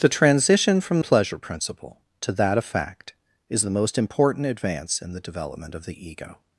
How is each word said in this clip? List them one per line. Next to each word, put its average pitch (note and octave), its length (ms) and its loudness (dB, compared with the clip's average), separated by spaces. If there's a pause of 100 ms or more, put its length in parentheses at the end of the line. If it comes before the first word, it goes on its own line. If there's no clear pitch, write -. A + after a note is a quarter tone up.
The C#3 80 6
transition F3+ 720 4
from E3+ 200 0
pleasure G#2 400 2
principle - 600 -10 (200)
to - 140 -4
that G2+ 260 2
of - 40 -4
fact - 500 -6 (360)
is G#2+ 140 0
the G2+ 80 -2
most G#2 260 0
important C#3 480 2
advance F2+ 560 -4
in F2 120 -10
the F2+ 60 -8
development D#2+ 540 -10
of D#2+ 120 -12
the F2 220 -12
ego. - 340 -16 (160)